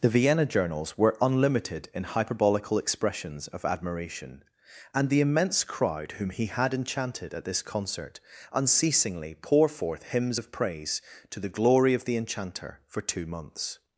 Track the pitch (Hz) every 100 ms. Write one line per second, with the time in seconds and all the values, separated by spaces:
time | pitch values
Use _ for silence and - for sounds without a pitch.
0 | 120 120 135 160 151 104 87 78 78 -
1 | 107 - 131 131 139 127 - 82 - 92
2 | 90 - 107 113 104 101 - 107 - -
3 | 107 - 82 73 - 87 78 85 87 85
4 | 85 - 65 69 _ _ _ - - 139
5 | 139 143 147 151 185 - - - 110 78
6 | 78 - 98 95 107 - 127 131 127 -
7 | 127 - 82 82 90 92 - 107 98 -
8 | 71 - _ - - 135 131 - 160 -
9 | 113 87 78 80 - 147 156 - 82 80
10 | - 123 123 117 - - 110 80 78 -
11 | - - _ - 95 101 117 131 131 127
12 | 123 117 113 - 95 - - - _ -
13 | - 92 82 82 78 - - - _